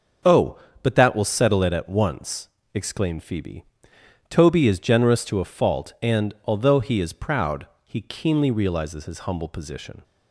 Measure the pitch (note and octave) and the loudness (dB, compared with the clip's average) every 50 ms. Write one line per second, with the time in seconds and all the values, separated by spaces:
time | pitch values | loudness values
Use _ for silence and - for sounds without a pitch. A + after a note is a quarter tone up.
0 | _ _ _ _ _ F3+ E3+ C3 E2 D2+ - - - _ _ - - C3 - - | _ _ _ _ _ 4 4 4 2 0 -6 -16 -20 _ _ -6 -6 0 4 6
1 | B2+ B2+ - G#2 G2+ - - - B2 A2 G#2 F#2+ F#2 F2 F2 E2 - - F#2+ G#2 | 4 4 4 0 -2 -2 0 0 2 2 4 2 2 0 0 -2 -6 -2 0 0
2 | G#2+ F2+ C2+ - - - - - - _ _ _ _ _ _ G#2 - - - - | 0 0 -2 -6 -12 -12 -12 -12 -12 _ _ _ _ _ _ -8 -6 -6 -4 -4
3 | G2+ F2 E2 D#2+ - - F#2+ D#2+ - - - E2 - _ _ _ _ _ _ _ | -4 -4 -4 -8 -8 -8 -8 -8 -8 -10 -14 -16 -18 _ _ _ _ _ _ _
4 | _ _ _ _ _ _ - - E3+ E3+ D#3+ F3 C#3+ A2 F#2+ F2 - - A#2 A2+ | _ _ _ _ _ _ 4 6 6 6 6 6 4 4 2 0 2 2 2 4
5 | A#2+ A#2+ A#2+ - - - A2+ F#2+ F2 - - - B2+ G2+ D2 C2+ C#2+ - - _ | 4 4 2 2 0 -4 -4 -4 -4 -6 -4 -2 -2 0 0 -2 -8 -12 -12 _
6 | - A#2 A2+ G#2+ G#2 G#2 - _ _ - A2 G2+ A2+ C#3 C#3+ C#3 A2+ - A#2+ G2+ | -2 -2 0 0 -2 -4 -6 _ _ -4 -4 0 2 2 2 2 0 0 -2 -2
7 | F2 E2 - _ - - D3+ B2+ F2 D2+ D2 C#2 - _ _ _ _ _ - A#2 | -2 -4 -6 _ -8 -6 -4 -2 -2 -4 -4 -6 -10 _ _ _ _ _ -10 -10
8 | - _ - - - D#3+ D#3 D3+ D3 C3+ A#2 G#2+ G#2 F#2 F2 E2 D#2 D2+ E2 D2+ | -10 _ -18 -4 -2 0 0 2 2 0 0 0 0 0 -2 -2 -4 -6 -8 -12
9 | - - E2 - - - F#2 E2 E2 D#2+ - E2+ D2+ D#2 C#2+ - - - - - | -12 -12 -14 -10 -8 -6 -6 -6 -6 -8 -10 -12 -12 -10 -12 -14 -14 -16 -20 -20
10 | _ _ _ _ _ _ | _ _ _ _ _ _